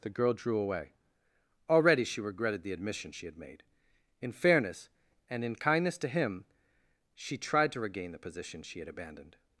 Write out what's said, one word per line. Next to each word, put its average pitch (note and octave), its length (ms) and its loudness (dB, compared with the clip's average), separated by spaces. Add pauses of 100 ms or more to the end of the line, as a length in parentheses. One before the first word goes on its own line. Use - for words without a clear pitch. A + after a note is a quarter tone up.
The A2 80 -6
girl A#2+ 240 2
drew A2+ 240 0
away. G2 360 -2 (760)
Already D#3+ 340 8
she - 180 -4
regretted G#2 420 -2
the F#2+ 100 -4
admission F#2 380 -6
she - 140 -12
had D#2+ 120 -12
made. C#2 260 -16 (580)
In B2 100 -4
fairness C3+ 580 2 (400)
and A#2+ 140 -4
in A#2 120 -4
kindness E3+ 440 2
to D3 80 -2
him A#2 380 -2 (720)
she - 220 -8
tried D3+ 340 2
to - 80 -6
regain F#2+ 320 -6
the D#2+ 80 -14
position E2 440 -10
she - 160 -12
had D#2 80 -8
abandoned. D#2 500 -14 (240)